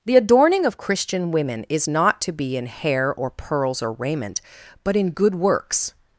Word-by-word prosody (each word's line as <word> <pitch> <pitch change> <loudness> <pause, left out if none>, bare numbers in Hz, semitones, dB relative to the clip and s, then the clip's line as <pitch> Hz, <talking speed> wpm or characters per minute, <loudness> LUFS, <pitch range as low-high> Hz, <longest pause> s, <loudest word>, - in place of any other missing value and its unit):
The 240 +4 0
adorning 275 - +6
of 240 -7 0
Christian 185 -2 -2
women 140 -9 -2
is 155 +1 0
not 155 +2 +2
to 185 - -1
be 140 -5 -5
in 125 -1 -5
hair 135 +2 -1
or 130 - -5
pearls 130 -3 -3
or 115 -1 -3
raiment, 125 - -5 0.4
but 200 +2 -1
in 195 -3 +2
good 200 +4 +2
works. 190 +3 0
155 Hz, 185 wpm, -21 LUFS, 130-200 Hz, 0.4 s, adorning